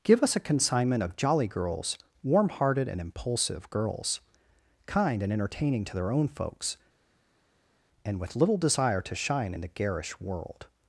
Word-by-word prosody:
Give 225 +5 +8
us 280 -4 +5
a - - +2
consignment 125 - +3
of 90 +1 -6
jolly 140 -1 +3
girls, 90 -3 -3 0.3
warm 190 +9 +5
hearted 135 -3 +1
and 90 -7 -5
impulsive 115 +8 -2
girls; 105 -1 -1 0.7
kind 175 - +1
and 100 0 -1
entertaining 105 +3 -1
to - - -10
their 90 +1 -2
own 145 +3 +3
folks, - - -5 1.3
and 100 -3 -4
with 95 0 -8
little 205 +7 +5
desire 135 - +3
to - - -9
shine 130 -10 -1
in 85 - -7
the 90 - -7
garish 100 +2 -4
world. - - -9
125 Hz, 160 wpm, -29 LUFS, 100-145 Hz, 1.3 s, Give